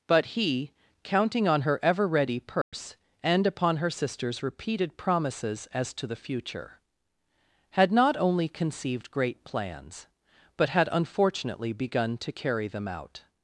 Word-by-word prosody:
But 165 -2 +6
he, 145 - 0 0.3
counting 210 +2 +2
on 155 -3 +5
her 145 0 +1
ever 185 +6 +4
ready 140 -7 +2
purse, - - -6 0.3
and 175 +6 +4
upon 175 -4 +2
her 175 +2 0
sister's 125 -5 -4
repeated 185 - -3
promises 135 - -1
as 130 -1 -3
to - - -6
the 115 - -5
future, 120 +2 -8 0.9
had 190 +1 +6
not 260 +6 +6
only 180 -3 +2
conceived 140 -7 -4
great 125 -3 -2
plans, 85 -9 -8 0.5
but - - +4
had 165 -3 +4
unfortunately 165 - 0
begun 120 0 -2
to 150 - -6
carry 115 -9 -2
them 105 0 -7
out. 85 -6 -10
145 Hz, 145 wpm, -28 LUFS, 120-180 Hz, 0.9 s, But